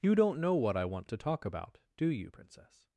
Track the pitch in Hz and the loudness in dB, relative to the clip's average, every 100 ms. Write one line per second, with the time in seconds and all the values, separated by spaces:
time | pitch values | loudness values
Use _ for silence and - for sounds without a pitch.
0 | 196 208 214 156 175 175 110 95 92 92 | 4 4 4 2 0 2 2 0 -2 -4
1 | - 113 - - 101 82 87 _ _ - | -8 -6 -4 -4 -4 -8 -10 _ _ -4
2 | 165 131 90 - - - - _ _ | -2 -2 -8 -16 -20 -20 -20 _ _